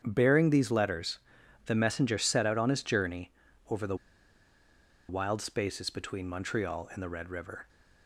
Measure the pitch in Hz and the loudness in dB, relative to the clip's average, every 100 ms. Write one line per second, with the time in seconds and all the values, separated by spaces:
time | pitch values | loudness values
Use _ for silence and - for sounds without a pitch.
0 | 120 104 127 147 165 143 120 113 101 82 | -2 4 6 6 6 4 4 2 2 0
1 | 85 - _ - - - - 110 110 - | -6 -10 _ -20 -20 -16 -2 2 2 2
2 | 127 104 - 127 107 110 117 135 - 107 | 0 2 2 2 2 2 0 0 0 0
3 | 92 87 - _ _ _ - 107 101 92 | 0 -6 -12 _ _ _ -8 -6 -4 -6
4 | _ _ _ _ _ _ _ _ _ _ | _ _ _ _ _ _ _ _ _ _
5 | - 92 98 107 - - 101 - 92 - | -8 -4 -2 -2 -2 -2 -2 -4 -8 -8
6 | - 98 90 90 95 117 92 82 85 - | -8 -8 -6 -6 -2 -2 -2 -4 -8 -8
7 | 90 85 87 87 85 98 - _ _ _ | -8 -8 -8 -8 -10 -14 -16 _ _ _